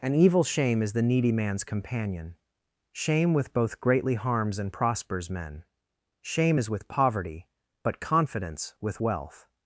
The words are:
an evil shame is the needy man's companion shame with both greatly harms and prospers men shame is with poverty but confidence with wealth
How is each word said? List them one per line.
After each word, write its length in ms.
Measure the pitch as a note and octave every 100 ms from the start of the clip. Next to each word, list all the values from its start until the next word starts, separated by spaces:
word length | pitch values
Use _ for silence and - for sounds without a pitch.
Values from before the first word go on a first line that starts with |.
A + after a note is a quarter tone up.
an 120 | C3
evil 280 | C#3+ F3+ F3+
shame 380 | D3+ - C3 A2+
is 120 | G#2+
the 100 | A2+
needy 280 | A#2 B2+ A#2+
man's 320 | A2+ G#2 G2
companion 720 | - G#2 - A#2+ G#2 F2+ E2 E2+ _ _ _ _ _
shame 440 | - - D#3 E3+
with 180 | D#3 B2+
both 260 | B2 A2+ -
greatly 360 | B2 B2+ C3
harms 420 | A2+ B2 A#2 G#2+ G2
and 160 | G2
prospers 560 | - A#2 A#2 - F#2 E2+
men 340 | F#2 D#2 D2+ - _ _ _ _ _
shame 340 | - - E3
is 140 | D3+ A2
with 180 | G#2 -
poverty 640 | - C3+ A2 E2+ D#2+ - _ _ _
but 160 | A#2 -
confidence 760 | - D#3+ D3+ A2 F2+ D#2 - _
with 240 | G#2+ -
wealth 460 | A2+ F2+ C#2 - _ _